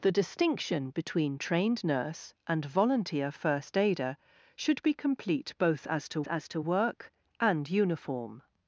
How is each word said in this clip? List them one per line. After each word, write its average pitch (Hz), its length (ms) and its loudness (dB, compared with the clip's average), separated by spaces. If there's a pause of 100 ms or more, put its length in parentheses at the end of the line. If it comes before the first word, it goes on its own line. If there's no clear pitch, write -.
The 196 100 4
distinction 185 760 0
between 147 480 -2
trained 196 460 0
nurse 151 500 -2 (140)
and 160 180 0
volunteer 175 640 2
first 143 480 -2
aider 170 400 0 (380)
should - 260 0
be 302 140 2
complete 208 640 -2
both 165 260 2
as 156 240 -4
to 151 160 -4
as 165 220 -6
to 160 140 -6
work 185 500 -2 (300)
and 160 280 2
uniform. 143 760 0 (240)